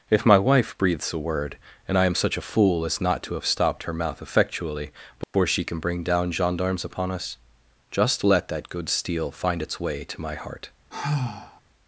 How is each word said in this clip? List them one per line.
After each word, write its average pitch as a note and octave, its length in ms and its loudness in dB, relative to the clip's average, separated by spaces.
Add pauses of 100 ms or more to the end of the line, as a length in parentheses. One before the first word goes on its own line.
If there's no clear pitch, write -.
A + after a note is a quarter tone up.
If G#2+ 160 4
my G#2+ 120 10
wife A#2+ 400 2
breathes F2+ 360 0
a E2+ 40 -4
word, D2+ 400 -4 (300)
and F#2+ 100 2
I F#2 80 6
am F2+ 100 2
such - 220 0
a F2 40 -6
fool F#2 440 4
as - 140 -4
not F2+ 240 0
to - 120 -6
have D#2+ 100 -6
stopped - 380 0
her E2+ 100 -4
mouth E2 280 -4
effectually D2+ 720 -2 (280)
before - 280 2
she - 160 0
can E2+ 160 -4
bring F2 240 -2
down F2+ 280 2
gendarmes F2+ 520 0
upon F#2 280 -4
us, - 260 -8 (540)
just A2+ 320 2
let G2 240 4
that D#2 220 -6
good E2+ 200 -6
steel D#2+ 420 -2
find F2 300 -2
its - 180 -6
way D2+ 260 -4
to - 160 -12
my D#2 140 -6
heart. - 360 -12 (1160)